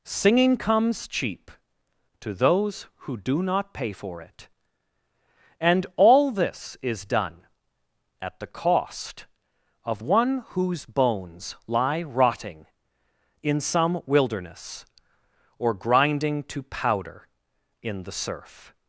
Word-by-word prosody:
Singing 255 +5 +4
comes 220 -1 0
cheap - - -5 0.7
to 105 - -7
those 195 - +2
who 130 -5 -8
do 130 - -1
not 195 +2 -2
pay 115 -6 -4
for 90 -3 -10
it, - - -20 1.1
and 175 +3 +3
all 275 +3 +8
this 190 -6 -4
is 115 -6 -4
done 90 -4 -3 0.7
at - - -9
the - - -9
cost - - -2 0.6
of 115 -2 -5
one 235 - +2
whose 180 -5 -3
bones 100 -8 -2
lie 130 +8 0
rotting 120 - 0 0.7
in 150 -1 0
some 170 +3 +1
wilderness 120 - -1 0.7
or 120 -1 0
grinding 145 +8 +2
to 140 +1 -8
powder 135 - -3 0.5
in 100 -5 -7
the - - -12
surf. - - -8
140 Hz, 110 wpm, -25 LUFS, 110-185 Hz, 1.1 s, all